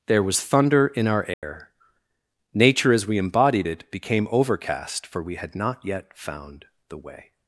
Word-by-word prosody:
There 105 -2 +3
was 95 -1 +1
thunder 140 0 +4
in 120 -5 -2
our 105 -1 0
air; - - -11 0.8
nature, 130 +4 +5
as 115 -4 +2
we 110 -1 -1
embodied 95 +1 +2
it, 80 0 -8
became 105 +3 -2
overcast 130 +2 -2
for 90 - -8
we 90 +1 -9
had - - -12
not 125 +6 -5
yet 95 -2 -8
found 70 -1 -13 0.2
the - - -14
way. - - -19
105 Hz, 170 wpm, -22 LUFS, 95-125 Hz, 0.8 s, nature